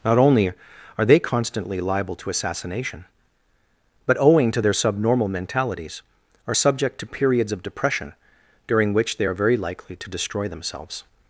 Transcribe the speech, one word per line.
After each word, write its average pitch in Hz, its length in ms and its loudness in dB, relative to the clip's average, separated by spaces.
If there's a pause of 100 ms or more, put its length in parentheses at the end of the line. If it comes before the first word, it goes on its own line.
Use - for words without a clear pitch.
Not 113 140 4
only 123 340 6 (460)
are 110 80 0
they 139 140 8
constantly 107 600 -4
liable 92 380 -2
to - 120 -8
assassination 90 760 -6 (1000)
but, 127 140 2
owing 139 320 6
to 117 100 -2
their 104 140 2
subnormal 110 540 0
mentalities, 92 760 -6 (460)
are 120 60 -2
subject 135 480 0
to 117 60 -8
periods 120 460 0
of 92 100 -6
depression - 520 -6 (540)
during 107 260 2
which 110 240 0
they 101 80 0
are 95 100 0
very 107 240 2
likely 90 380 -8
to - 140 -14
destroy 101 380 -6
themselves." 78 560 -12 (260)